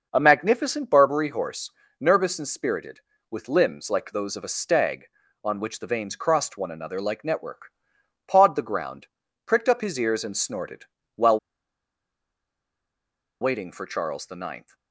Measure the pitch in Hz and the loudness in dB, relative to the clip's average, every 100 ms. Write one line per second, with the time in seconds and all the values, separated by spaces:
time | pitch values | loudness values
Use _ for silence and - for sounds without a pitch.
0 | _ 127 147 143 185 240 277 294 277 143 | _ 4 6 6 4 0 0 -6 4 6
1 | 135 147 147 117 78 - - _ _ _ | 6 4 -2 -4 -6 -8 -14 _ _ _
2 | 143 190 180 - 143 - 131 90 73 - | 2 4 2 -4 -8 -6 -4 -4 -6 -18
3 | _ _ _ 110 - 160 123 73 - 98 | _ _ _ -10 -2 2 2 0 -4 -4
4 | - 107 101 98 87 - - 160 90 67 | -2 -6 -6 -8 -8 -8 0 0 0 -4
5 | - _ _ _ 107 104 110 - 98 117 | -14 _ _ _ -4 -4 -6 -8 -6 -4
6 | 101 - - 156 - - 90 80 78 92 | -4 -4 0 0 0 -6 -8 -6 -8 -4
7 | 101 107 156 156 78 64 - _ _ _ | -4 -4 -6 -6 -6 -14 -20 _ _ _
8 | _ _ - 190 190 143 113 98 69 67 | _ _ 2 6 6 4 -4 -4 -4 -12
9 | - _ _ _ - 226 226 240 208 131 | -20 _ _ _ -2 0 2 0 -2 -2
10 | 113 110 110 95 - 98 82 - - _ | 0 0 -4 -6 -6 -6 -8 -12 -20 _
11 | _ - 117 110 _ _ _ _ _ _ | _ 2 4 2 _ _ _ _ _ _
12 | _ _ _ _ _ _ _ _ _ _ | _ _ _ _ _ _ _ _ _ _
13 | _ _ _ _ 127 120 92 - 95 - | _ _ _ _ -2 -2 -8 -12 -8 -6
14 | 80 71 - 90 87 62 _ _ _ | -6 -6 -12 -10 -10 -10 _ _ _